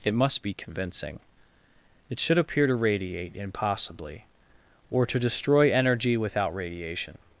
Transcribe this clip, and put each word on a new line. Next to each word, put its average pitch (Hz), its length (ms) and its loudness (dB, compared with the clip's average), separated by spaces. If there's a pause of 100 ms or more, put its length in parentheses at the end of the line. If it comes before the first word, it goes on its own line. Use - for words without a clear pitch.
It 104 100 0
must 131 300 2
be 101 100 -4
convincing. 85 640 -6 (880)
It 123 100 -6
should - 180 2
appear 147 300 2
to 131 80 2
radiate 95 600 0
impossibly, 95 880 -4 (640)
or 127 160 2
to 123 140 -2
destroy 139 520 4
energy 120 460 2
without 101 360 -2
radiation. 87 640 -8 (240)